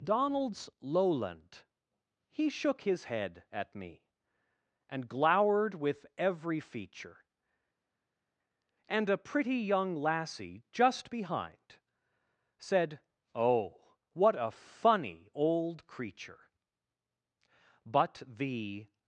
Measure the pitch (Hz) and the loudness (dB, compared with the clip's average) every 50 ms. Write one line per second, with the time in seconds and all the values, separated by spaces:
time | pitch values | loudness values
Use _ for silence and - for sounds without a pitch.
0 | 147 170 208 240 269 285 277 277 269 247 196 - - - _ _ - 135 151 180 | 2 2 2 2 4 2 2 0 0 -2 -4 -8 -14 -16 _ _ -6 0 2 4
1 | 196 185 160 131 107 92 85 82 85 90 - - - _ _ _ _ _ _ _ | 4 4 4 2 0 -4 -6 -10 -18 _ -20 -20 -20 _ _ _ _ _ _ _
2 | _ _ _ _ _ _ _ - 311 302 - - - 294 269 - - 202 185 165 | _ _ _ _ _ _ _ -2 -2 -2 -2 0 0 0 0 0 0 0 0 0
3 | - - 117 110 101 92 87 90 - _ 101 104 98 _ _ 101 95 87 80 _ | -2 -4 -2 -2 -2 -4 -6 -12 -20 _ -8 -8 -8 _ _ -12 -12 -12 -14 _
4 | _ _ _ _ _ _ _ _ _ _ _ _ _ _ _ _ _ _ 139 135 | _ _ _ _ _ _ _ _ _ _ _ _ _ _ _ _ _ _ -8 -8
5 | 127 113 117 131 151 160 175 196 208 208 208 208 214 220 190 160 147 143 143 - | -8 -6 -2 2 4 4 6 6 4 4 2 2 0 -2 -4 -2 -2 -2 -2 -4
6 | - - _ - 165 196 185 160 147 170 160 156 - - - 117 98 90 _ - | -10 -18 _ -2 0 0 0 -2 -4 -4 -4 -4 -6 -8 -10 -10 -10 -10 _ -18
7 | - 90 85 - _ _ _ _ _ _ _ _ _ _ _ _ _ _ _ _ | -18 -18 -18 -20 _ _ _ _ _ _ _ _ _ _ _ _ _ _ _ _
8 | _ _ _ _ _ _ _ _ _ _ _ _ _ _ _ _ _ - 196 214 | _ _ _ _ _ _ _ _ _ _ _ _ _ _ _ _ _ -4 -2 -2
9 | 214 190 202 - _ - - 285 196 240 262 247 220 196 202 190 190 190 175 151 | 2 2 0 0 _ -4 -2 -2 0 0 -2 -2 0 0 2 2 2 0 -2 -2
10 | 143 156 160 165 160 151 - - 101 87 90 104 _ _ - - 240 262 247 - | 0 0 0 0 -4 -6 -8 -12 -12 -12 -12 -16 _ _ 2 4 4 4 4 0
11 | - - 240 233 196 165 175 120 87 82 85 _ _ _ - _ _ _ _ _ | -10 -10 -8 -8 -6 -4 -4 -4 -4 -6 -12 _ _ _ -20 _ _ _ _ _
12 | _ _ _ _ _ _ _ _ _ _ _ _ - - 196 185 170 156 151 - | _ _ _ _ _ _ _ _ _ _ _ _ -4 0 2 2 2 0 -4 -18
13 | _ _ _ _ _ _ _ 117 117 123 123 117 101 90 - - _ _ _ _ | _ _ _ _ _ _ _ 2 4 4 4 4 0 -2 -10 -18 _ _ _ _
14 | _ _ _ 160 190 220 208 131 120 110 - - - - - - - 226 220 196 | _ _ _ 4 4 4 4 2 -4 -4 -6 -10 -20 -20 -18 2 4 4 4 4
15 | 143 101 82 82 87 - _ 147 147 160 165 170 165 170 170 156 _ _ - - | 0 -6 -10 -14 -20 -14 _ 0 2 2 2 0 -2 -4 -8 -10 _ _ -10 -10
16 | 123 107 - - - - 85 _ _ _ _ _ _ _ _ _ _ _ _ _ | -10 -10 -10 -14 -18 -18 -18 _ _ _ _ _ _ _ _ _ _ _ _ _
17 | _ _ _ _ _ _ _ _ _ _ _ _ _ _ _ _ _ 113 113 143 | _ _ _ _ _ _ _ _ _ _ _ _ _ _ _ _ _ 2 2 2
18 | 160 175 _ - 139 131 117 104 139 135 127 117 107 101 101 101 107 _ _ _ | 2 2 _ -16 -18 -16 -8 -6 -6 -4 -4 -4 -6 -6 -8 -10 -12 _ _ _
19 | _ | _